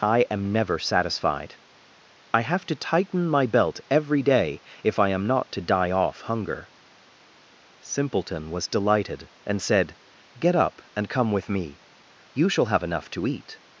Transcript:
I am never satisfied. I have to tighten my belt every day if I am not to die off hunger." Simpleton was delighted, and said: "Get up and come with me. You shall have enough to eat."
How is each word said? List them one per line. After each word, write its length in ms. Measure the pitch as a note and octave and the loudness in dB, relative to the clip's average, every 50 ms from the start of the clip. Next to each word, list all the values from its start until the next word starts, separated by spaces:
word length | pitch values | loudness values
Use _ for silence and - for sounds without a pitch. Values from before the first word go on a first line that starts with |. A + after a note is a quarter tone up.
I 240 | G#2 G#2 A2+ B2 A#2+ - | 2 4 4 4 4 2
am 220 | G#2+ G2+ G2+ G2 | 0 -2 -2 0
never 280 | G#2 A2 A2 F2+ F2 D#2+ | 0 0 2 0 -2 -2
satisfied. 760 | - - G#2 F#2 F2 E2+ - - - D#2+ D2 C#2+ D2 D#2 - - - - - - - _ _ _ _ - - _ - - - | -2 0 2 2 2 0 -4 -2 -2 -2 -2 -2 -8 -12 -16 -20 -20 -20 -20 -20 -20 _ _ _ _ -20 -20 _ -8 -2 -2
I 80 | A2+ | -2
have 240 | A#2 A2+ E3+ F#3 - | 0 0 -2 -4 -2
to 100 | - D#3 | -4 -6
tighten 540 | - - - - E3+ G3 - - F3+ F3 E3+ | -6 -2 0 0 0 0 0 -2 -2 0 2
my 160 | D3+ C#3+ C3+ | 2 2 2
belt 340 | A#2+ G#2 A#2+ F#2+ E2 - D#2 - - | 4 4 2 2 2 0 -6 -4 0
every 320 | C3+ D#3 D3+ C#3+ D3 C#3+ | 0 0 2 2 0 2
day 400 | B2+ C#3 C3+ A#2 F2+ D2+ C#2+ - - - - - - | 4 4 4 4 2 0 -4 -8 -14 -20 -20 -2 -2
if 160 | A2 - - | 0 2 2
I 100 | G2+ G2 | 2 2
am 160 | F#2+ F#2+ G2 | 2 0 0
not 260 | A2+ C3 B2+ - - - | 0 0 0 -2 -4 -8
to 80 | G2 | -8
die 300 | F2 E2 G2+ F#2 F#2 F2+ | 0 0 2 2 2 2
off 300 | F#2 F#2+ F#2 D2 - - | 2 2 2 0 -2 -6
hunger." 500 | - - A2+ A2+ G2+ E2+ D2+ - - - _ - _ - - _ - _ _ _ - _ _ - _ _ - _ _ _ - _ | -6 -6 -4 -4 -4 -6 -6 -8 -10 -18 _ -20 _ -20 -20 _ -20 _ _ _ -20 _ _ -20 _ _ -20 _ _ _ -20 _
Simpleton 720 | - - - C#3 C#3+ C3+ - G2 F2 - F#2 D#2+ D#2 D#2+ | -12 -6 -4 -4 -2 0 -2 -2 -2 -2 -8 -8 -6 -6
was 160 | E2 F2+ - | -6 -6 -6
delighted, 600 | - - G#2+ G2 G#2 G#2 G#2+ G2 - D#2 C#2 - - - _ - | -2 -2 0 2 2 2 2 0 -4 -8 -10 -12 -20 -20 _ -6
and 160 | - G#2 G2+ | -4 -4 -4
said: 340 | - - A2+ G2 F2+ D#2+ F2 - - - - - - _ _ | 0 2 2 2 2 0 -6 -20 -20 -20 -20 -20 -20 _ _
"Get 180 | - - F3 F3 | 0 0 2 4
up 260 | E3+ G2+ D#2+ - - - - - | 4 2 2 0 -8 -20 -8 -6
and 120 | G#2 G#2 | -6 -6
come 240 | G2 - C3 A#2+ A2 | -2 -2 -2 0 0
with 160 | G#2 G2 - | 0 -2 -2
me. 340 | - G2+ G2 F2 D2 C#2+ - - - - _ _ _ - - - - - | -2 -4 -4 -4 -6 -10 -18 -20 -20 -20 _ _ _ -20 -20 -20 -10 -2
You 160 | B2+ E3 G3 | 0 0 2
shall 160 | - - B2+ | 2 0 2
have 180 | A2 A2 F2+ F2 | 2 2 0 0
enough 260 | E2+ E2+ D2+ - - | 0 -4 -4 -6 -6
to 140 | - F2+ F2 | -6 -4 -4
eat." 360 | B2+ C#3+ E2 - - - - _ - _ - | -4 -4 -6 -12 -18 -20 -20 _ -20 _ -20